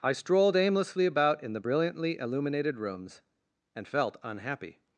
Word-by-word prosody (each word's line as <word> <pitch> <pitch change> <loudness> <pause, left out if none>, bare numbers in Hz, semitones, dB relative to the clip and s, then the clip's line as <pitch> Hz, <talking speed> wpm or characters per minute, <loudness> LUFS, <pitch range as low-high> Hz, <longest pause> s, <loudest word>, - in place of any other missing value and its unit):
I 130 - +3
strolled 185 +9 +4
aimlessly 190 -1 +3
about 150 -4 +3
in 115 -3 -8
the 110 - -5
brilliantly 165 - -1
illuminated 145 +4 -2
rooms, 95 -4 -9 0.5
and - - -11
felt - - -1
unhappy. 115 +6 -8
145 Hz, 145 wpm, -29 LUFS, 120-175 Hz, 0.5 s, strolled